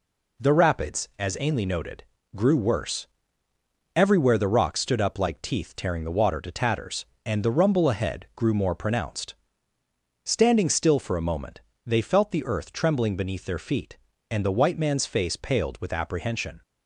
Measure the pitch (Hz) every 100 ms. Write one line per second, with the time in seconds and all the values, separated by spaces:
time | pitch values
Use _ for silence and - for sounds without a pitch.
0 | _ _ _ _ 127 151 165 135 87 -
1 | - - 98 92 143 143 95 87 - -
2 | _ _ _ 98 117 151 101 92 - -
3 | - _ _ _ _ _ _ _ _ 165
4 | 196 202 127 110 98 113 78 - - 139
5 | 98 - 90 80 - 110 85 - 95 85
6 | 80 90 107 76 90 - 120 104 - -
7 | - _ - 107 110 131 202 185 156 104
8 | 98 - - - 113 104 95 82 107 113
9 | 73 - - - _ _ _ _ _ _
10 | _ _ - - 233 233 165 - 165 143
11 | - 87 82 78 67 - _ _ - 113
12 | - 190 208 175 131 90 - - 160 143
13 | 113 92 95 95 - 85 - 127 78 -
14 | _ _ _ 110 98 98 156 160 156 139
15 | - 113 87 - - 131 73 - 90 85
16 | 80 85 117 117 - 82 _ _